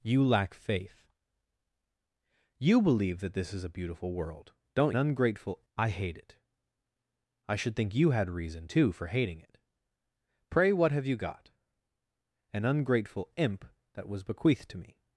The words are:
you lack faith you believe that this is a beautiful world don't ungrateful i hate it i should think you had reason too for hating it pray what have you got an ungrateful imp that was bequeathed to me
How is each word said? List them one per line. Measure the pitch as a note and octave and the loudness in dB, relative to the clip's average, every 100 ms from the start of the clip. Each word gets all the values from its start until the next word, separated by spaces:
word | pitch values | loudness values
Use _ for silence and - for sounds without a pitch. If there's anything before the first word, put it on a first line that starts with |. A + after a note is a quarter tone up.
you | A2 C3 | 2 2
lack | C3 A2 F#2+ | 4 4 2
faith | - - G2 G2 _ _ _ _ _ _ _ _ _ _ _ _ _ _ _ _ _ | -6 -4 -4 -4 _ _ _ _ _ _ _ _ _ _ _ _ _ _ _ _ _
you | C#3 A#3+ | 4 6
believe | G3 A2+ G2 F2 | 6 4 2 -2
that | F#2+ | -4
this | G2 F2 | -4 -6
is | G2 | -6
a | F2+ F2+ | -8 -8
beautiful | F2 E2+ F2+ | -8 -6 -6
world | F2 D#2+ D#2+ - _ _ | -4 -6 -8 -18 _ _
don't | - D3 | 2 2
ungrateful | B2 D3 B2+ B2 G#2 - F2+ _ | 2 0 2 0 0 -8 -10 _
i | - A2+ | -2 -2
hate | F2 F2+ E2 | -2 -6 -6
it | _ _ _ _ _ _ _ _ _ _ _ _ - | _ _ _ _ _ _ _ _ _ _ _ _ -8
i | G#2 | -4
should | A#2+ | -4
think | G#2+ G#2 | -4 -2
you | A2+ E3 | 2 2
had | A#2 F#2 | 2 -2
reason | F2 E2 E2 E2 | -4 -8 -10 -2
too | D#3+ B2+ | 2 2
for | - F2 | 0 -4
hating | A#2 A2 D#2+ | -4 -4 -6
it | _ _ _ _ _ _ _ _ _ _ _ | _ _ _ _ _ _ _ _ _ _ _
pray | D#3+ F#3+ | 2 4
what | F#3+ D#3+ | 4 2
have | D3 C3+ | 2 -2
you | |
got | A#2+ E2+ - _ _ _ _ _ _ _ _ _ _ _ | -4 -4 -10 _ _ _ _ _ _ _ _ _ _ _
an | G#2 | -4
ungrateful | A#2+ D3 C3 B2 G#2 - F2+ - | -2 -2 2 0 0 -10 -10 -2
imp | C#3+ F#2+ - _ _ | -2 -4 -14 _ _
that | - G2+ | -14 -10
was | G2+ | -10
bequeathed | F#2+ - E3 C3+ - | -8 0 2 2 -2
to | F#2 | -16
me | - _ _ | -16 _ _